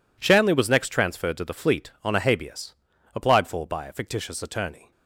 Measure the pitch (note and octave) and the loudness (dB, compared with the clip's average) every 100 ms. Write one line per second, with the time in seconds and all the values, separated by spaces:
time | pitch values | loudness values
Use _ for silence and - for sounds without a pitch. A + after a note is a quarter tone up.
0 | _ _ - G3 G#3+ D3 G#2 B2+ - - | _ _ 4 6 6 2 4 2 2 -2
1 | F#2 - F2 D#2+ E2+ - D#3+ F2+ - _ | -2 -2 -6 -4 -8 -2 0 0 -4 _
2 | G#2+ G#2 C3 G2+ C2+ - - _ _ _ | -2 0 2 0 -2 -14 -16 _ _ _
3 | _ A2 B2+ A#2+ F#2+ F2 D#2 D#2+ C#2+ - | _ -4 4 4 4 -8 -6 -8 -8 -12
4 | A2 A2 - E2 F2+ A2+ F#2 - _ _ | -8 -8 -8 -10 -8 -6 -8 -10 _ _